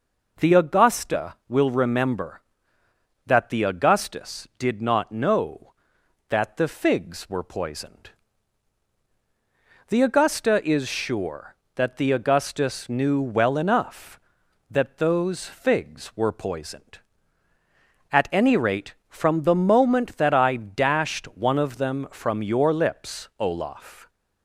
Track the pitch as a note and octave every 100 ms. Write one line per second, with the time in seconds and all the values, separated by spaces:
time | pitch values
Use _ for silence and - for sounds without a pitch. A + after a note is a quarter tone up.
0 | _ _ _ _ D#3+ F3+ D#3 F#3+ A#3 -
1 | - D#2+ E2 - _ B2 C#3 B2 B2 A#2+
2 | B2+ A2+ E2 - _ _ _ _ _ _
3 | _ _ - A#2+ - A#2 G2+ F2 C#3+ G3+
4 | - - - - - _ B2 G#2+ A#2 A2+
5 | G#2 A2 D3 G#3+ E2 - - _ _ _
6 | _ _ _ A2 A2 - D#3+ - E4 E3+
7 | E2+ E2 - F#2 - G2+ E2 D2 D2+ -
8 | - _ _ _ _ _ _ _ _ _
9 | _ _ _ _ _ _ _ _ _ A3+
10 | C4 C#4+ D4+ - A3+ G#3+ D#3 D3+ C3 -
11 | - A2+ E2+ D2 - _ _ - B2+ -
12 | C3+ C3 A2 C#3 - - C3+ - - B2
13 | C#3 C#3+ C3+ G#2+ A#2+ C#3+ F3 A#3 - -
14 | - - _ _ _ _ _ C3+ B2+ _
15 | D#3+ F3 F3 F3 - - B3+ F#3 D2+ D2+
16 | - - A2 - G2 E2+ D2 - _ -
17 | _ _ _ _ _ _ _ _ _ _
18 | _ C#3+ - F3+ B3+ A3+ A2+ G2+ - _
19 | _ - D#3+ D#3+ D3+ F3 F#3 A3+ C4 B3
20 | A#3+ - D3 C#3+ B2+ B2+ G#2 F#2+ C3+ D3+
21 | D3+ - - F#2 A#2+ C#3 D3 A#2+ C3 C3+
22 | C3+ - A#2+ G#2+ G#2 A#2 D3+ D#3+ D#3 -
23 | - - - _ G2+ E2+ D2 C#2 - -
24 | - _ _ _